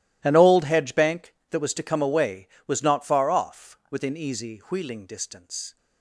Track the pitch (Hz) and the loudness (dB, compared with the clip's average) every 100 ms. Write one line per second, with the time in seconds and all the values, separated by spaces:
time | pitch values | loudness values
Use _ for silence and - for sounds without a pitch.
0 | _ _ 147 156 180 180 147 160 135 - | _ _ 4 8 8 6 4 -2 0 0
1 | 156 170 - _ _ 160 147 - 160 156 | 0 -2 -16 _ _ -6 -4 -6 -4 -2
2 | 139 156 127 95 95 _ - 131 147 143 | 0 0 -2 -6 -18 _ -6 -2 0 0
3 | - 143 139 180 92 - - - _ 139 | 0 0 2 0 -2 -12 -20 -20 _ -6
4 | 135 156 147 117 117 110 - 185 151 110 | -6 -6 -6 -8 -10 -14 -8 -8 -8 -12
5 | 98 107 - 95 87 - - _ _ _ | -14 -14 -14 -14 _ -14 -14 _ _ _